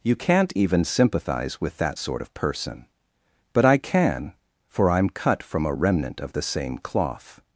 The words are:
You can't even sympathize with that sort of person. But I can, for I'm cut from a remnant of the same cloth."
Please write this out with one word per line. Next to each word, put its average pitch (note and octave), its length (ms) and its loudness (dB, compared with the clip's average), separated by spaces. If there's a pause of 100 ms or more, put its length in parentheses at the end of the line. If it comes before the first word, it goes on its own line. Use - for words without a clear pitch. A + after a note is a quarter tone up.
You A#2+ 120 2
can't F3 400 2
even F2+ 280 2
sympathize D#2 760 0
with D#2 160 -6
that D#2 220 -4
sort - 240 -6
of - 120 -12
person. B1 520 -6 (640)
But A#2+ 140 4
I C3+ 100 6
can, G2 560 0 (340)
for F#2 240 2
I'm F#2 200 2
cut - 340 -2
from D#2 220 -4
a D2 80 -2
remnant C#2 480 0
of C#2 140 -8
the D2 100 -4
same C2 340 -6
cloth." - 640 -6 (140)